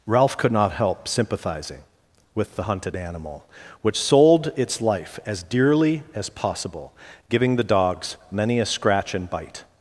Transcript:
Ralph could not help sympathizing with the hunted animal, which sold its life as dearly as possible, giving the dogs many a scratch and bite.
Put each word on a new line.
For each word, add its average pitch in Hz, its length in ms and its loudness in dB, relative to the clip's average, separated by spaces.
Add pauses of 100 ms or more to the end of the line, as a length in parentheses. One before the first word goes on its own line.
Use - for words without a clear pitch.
Ralph 123 320 4
could 123 140 2
not 104 220 2
help 95 340 -2
sympathizing 78 720 -4 (560)
with 110 200 -2
the 95 80 -4
hunted 95 340 -4
animal, 85 520 -10 (340)
which 107 180 0
sold 156 560 6
its - 240 -2
life 101 460 -4
as 104 160 -6
dearly 147 640 2 (100)
as 104 160 -8
possible, 85 640 -8 (360)
giving 127 260 2
the 120 80 0
dogs 95 520 0 (160)
many 110 280 0
a 110 60 2
scratch 98 500 -2
and 90 140 -6
bite. - 340 -10 (180)